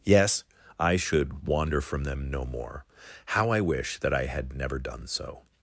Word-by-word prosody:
"Yes, 100 0 +7 0.4
I 85 +2 +5
should 80 -5 +1
wander 75 -1 +2
from 70 -1 -4
them 70 -1 -5
no 70 -2 -3
more. 65 -1 -9 0.4
How 110 +2 +3
I 110 -2 +4
wish 85 -5 -1
that - - 0
I - - +2
had 65 0 -5
never 65 0 -4
done - - -9
so?" - - -5
75 Hz, 180 wpm, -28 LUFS, 65-90 Hz, 0.4 s, Yes